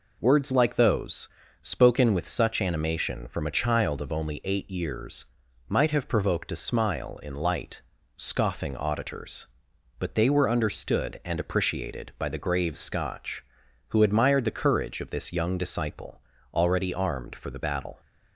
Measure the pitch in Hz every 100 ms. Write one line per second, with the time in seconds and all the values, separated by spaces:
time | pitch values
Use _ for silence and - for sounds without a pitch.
0 | _ _ 113 147 139 127 120 - 113 69
1 | 53 - - _ - _ - - 123 120
2 | 120 95 - - 113 - 92 80 80 82
3 | - 58 58 - 78 - 120 117 92 71
4 | 71 80 78 73 95 98 - 92 80 58
5 | 57 - - _ _ _ - 104 156 151
6 | - 113 95 85 - - - 117 110 73
7 | 53 53 73 69 85 82 - - _ _
8 | _ - - - 107 - 73 62 76 76
9 | - 50 50 - - _ _ _ _ -
10 | - - 120 143 120 120 110 - - 107
11 | 62 - - 85 - 107 - 76 58 55
12 | 57 - 73 76 92 90 87 76 - 90
13 | 71 50 - - _ _ - _ _ 110
14 | 104 107 131 139 113 - 143 101 62 -
15 | - 73 - 85 85 92 87 - 76 -
16 | - - _ _ _ - 87 90 92 87
17 | 92 69 57 - 71 64 78 71 50 -
18 | _ _ _